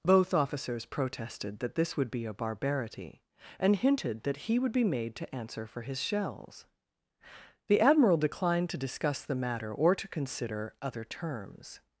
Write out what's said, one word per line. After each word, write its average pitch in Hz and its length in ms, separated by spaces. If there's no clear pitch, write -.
Both 185 300
officers 135 520
protested 113 720
that 120 160
this 165 200
would 127 140
be 117 160
a 110 80
barbarity, 113 880
and 202 160
hinted 190 480
that 139 240
he 226 100
would 247 140
be 247 120
made 120 340
to - 180
answer 113 320
for 120 140
his 131 200
shells. - 640
The 202 120
Admiral 247 380
declined 170 540
to 165 60
discuss 135 460
the 139 120
matter 120 360
or 156 220
to - 140
consider 110 760
other 127 220
terms. - 800